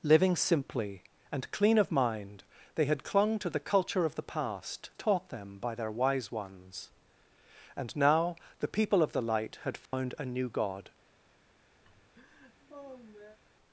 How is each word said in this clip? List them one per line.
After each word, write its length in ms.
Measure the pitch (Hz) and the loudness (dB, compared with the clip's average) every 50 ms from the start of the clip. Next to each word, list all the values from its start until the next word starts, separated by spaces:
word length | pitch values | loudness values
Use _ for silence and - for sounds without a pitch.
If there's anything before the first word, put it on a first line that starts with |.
| - | 8
Living 320 | 147 151 156 185 185 180 | 6 6 8 8 4 2
simply, 680 | - - - 175 147 135 - - 131 107 101 98 92 _ - _ _ _ - | 0 2 2 2 2 2 -2 -4 -4 -4 -4 -6 -10 _ -20 _ _ _ -6
and 200 | - 139 - - | -6 -6 -6 -6
clean 260 | - - 202 214 226 | -2 2 4 4 6
of 140 | 220 196 - | 4 4 4
mind, 520 | 160 139 127 117 113 107 101 98 104 95 - _ - - - - _ | 2 2 2 2 0 -2 -6 -10 -14 -16 -20 _ -20 -20 -20 -8 _
they 120 | - 151 | -2 2
had 180 | 131 151 143 - | 2 0 -2 -2
clung 340 | - - 196 208 220 226 | 0 2 2 4 4 0
to 140 | 214 - 175 | -2 -4 -2
the 80 | - 202 | -4 -4
culture 440 | - - - 196 156 - - 190 170 | -2 2 2 2 2 2 0 0 0
of 120 | 156 - | 0 -2
the 80 | - - | -4 -10
past 640 | - - 160 139 117 104 92 - - - - - - | -6 -4 -4 -2 -2 -4 -6 -8 -12 -12 -12 -14 -18
taught 360 | _ - - 220 196 175 - - | _ -4 0 2 2 2 0 -6
them 300 | - 110 101 98 98 98 | -10 -10 -10 -10 -10 -6
by 160 | 113 120 113 | -6 -4 -4
their 160 | 107 113 110 | -2 -4 -4
Wise 400 | 107 113 127 135 139 135 117 - | 0 0 2 2 2 0 -4 -4
Ones. 580 | 123 110 101 95 95 92 92 92 92 - - - _ _ _ _ _ _ _ _ _ _ _ _ - - - - - | -6 -6 -6 -6 -12 -18 -18 -16 -16 -16 -16 -16 _ _ _ _ _ _ _ _ _ _ _ _ -20 -20 -20 -12 -10
And 180 | - 131 117 - | -8 -8 -6 -2
now 400 | 147 143 143 156 160 170 175 170 - - - - _ | 2 4 4 4 4 2 0 -4 -8 -16 -20 -6 _
the 80 | - | -6
People 340 | 143 - 208 220 202 208 185 | -2 0 0 2 4 4 4
of 120 | 160 - | 4 2
the 100 | - 139 | 2 -2
Light 360 | 117 113 113 110 107 - - - | 0 2 0 0 0 -4 -10 -6
had 140 | - 135 113 | -6 -6 -6
found 380 | - - _ - 131 131 127 - - | -6 -8 _ -4 -4 -4 -4 -4 -6
a 60 | 139 | -8
new 240 | 127 123 127 127 120 | -4 -2 -4 -4 -2
god. 420 | 110 123 110 98 95 98 101 - _ _ _ _ _ _ _ _ _ _ _ _ _ _ _ _ _ _ _ - - - _ _ _ 233 247 _ - 277 277 240 _ _ _ _ 294 285 277 269 262 247 233 214 208 208 208 214 214 214 _ _ _ _ _ _ | -2 -2 -2 -2 -2 -6 -10 -16 _ _ _ _ _ _ _ _ _ _ _ _ _ _ _ _ _ _ _ -20 -20 -20 _ _ _ -20 -20 _ -20 -20 -20 -20 _ _ _ _ -18 -16 -16 -16 -16 -18 -18 -20 -20 -20 -20 -20 -20 _ _ _ _ _ _ _